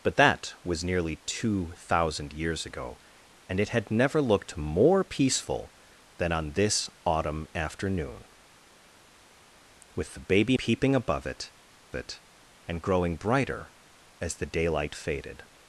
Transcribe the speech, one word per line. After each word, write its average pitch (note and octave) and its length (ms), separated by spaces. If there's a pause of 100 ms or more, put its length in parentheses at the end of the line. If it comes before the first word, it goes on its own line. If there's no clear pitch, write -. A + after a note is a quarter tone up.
But G2 120
that - 480
was E2+ 200
nearly F2+ 340 (100)
two F#2+ 480
thousand D#2 580
years D#2+ 320
ago, B1 320 (500)
and F#2+ 120
it G#2 100
had A2+ 220
never B2 280
looked A2 380
more G#2 460
peaceful - 720 (440)
than F2 140
on D#2+ 220
this G2+ 360 (160)
autumn D#2 480
afternoon, F2 720 (1700)
with - 180
the - 80
baby G#2+ 340
peeping C3 420
above D#2 320
it - 240 (440)
it - 240 (480)
and E2+ 140
growing F2 340
brighter - 560 (480)
as - 160
the - 100
daylight D#2 480
faded. - 480 (260)